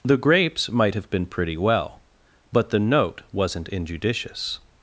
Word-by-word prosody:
The 135 +2 +5
grapes 160 +5 +4
might 110 -2 +2
have 105 -1 -7
been 90 -3 -1
pretty 85 -3 -4
well, 110 +5 0 0.5
but 115 -1 +2
the 105 -2 +2
note 125 +9 +2
wasn't 90 -4 -3
injudicious. 95 +5 -4
105 Hz, 150 wpm, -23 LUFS, 90-120 Hz, 0.5 s, The